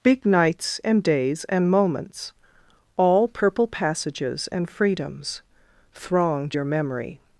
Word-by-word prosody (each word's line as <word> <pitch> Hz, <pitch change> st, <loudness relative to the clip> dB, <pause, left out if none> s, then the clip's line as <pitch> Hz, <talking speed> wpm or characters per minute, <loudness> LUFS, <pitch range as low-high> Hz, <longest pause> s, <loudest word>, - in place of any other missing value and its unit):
Big 260 Hz, +1 st, +4 dB
nights 170 Hz, -4 st, +2 dB
and 220 Hz, -1 st, +2 dB
days 145 Hz, -2 st, 0 dB
and 180 Hz, -2 st, +2 dB
moments, 190 Hz, -6 st, 0 dB, 0.6 s
all 185 Hz, +5 st, +5 dB
purple 225 Hz, +1 st, +1 dB
passages 150 Hz, -, -4 dB
and 175 Hz, -2 st, -4 dB
freedoms, 200 Hz, -3 st, -3 dB, 0.5 s
thronged 155 Hz, -5 st, -1 dB
your 145 Hz, -1 st, -2 dB
memory. 140 Hz, -5 st, -4 dB
175 Hz, 115 wpm, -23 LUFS, 150-200 Hz, 0.6 s, all